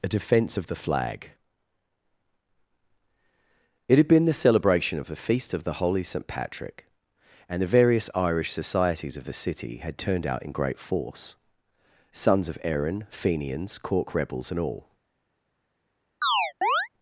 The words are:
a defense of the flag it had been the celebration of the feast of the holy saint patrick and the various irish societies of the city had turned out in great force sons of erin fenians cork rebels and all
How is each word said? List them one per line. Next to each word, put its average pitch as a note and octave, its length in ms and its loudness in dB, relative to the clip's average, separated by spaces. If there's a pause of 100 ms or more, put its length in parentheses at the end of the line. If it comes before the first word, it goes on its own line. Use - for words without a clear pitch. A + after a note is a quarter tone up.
a - 40 -4
defense A2 500 2
of F#2 120 -4
the E2+ 120 -6
flag B1 540 -4 (2500)
it B2+ 100 8
had D3+ 80 6
been D#3+ 200 6
the D#3+ 80 4
celebration F#2+ 680 4
of C2+ 80 -8
the D2+ 80 -8
feast - 380 -2
of D#2+ 100 -6
the E2 100 -4
holy F#2 300 0
saint - 240 -4
patrick - 580 -10 (640)
and F2 100 -2
the F#2 160 2
various A#2+ 380 6
irish E2+ 380 0
societies E2 640 0
of C2+ 80 -10
the C2 100 -8
city A#1+ 440 -4
had D#2+ 200 -8
turned F2+ 280 -2
out B1+ 180 -4
in C#2+ 80 -10
great C2+ 260 -2
force - 580 -6 (760)
sons G2 380 4
of D#2+ 120 -10
erin E2 480 -2
fenians D#2 720 -4
cork - 340 -2
rebels C#2 380 -4
and E2 80 -4
all B1+ 300 -6 (2250)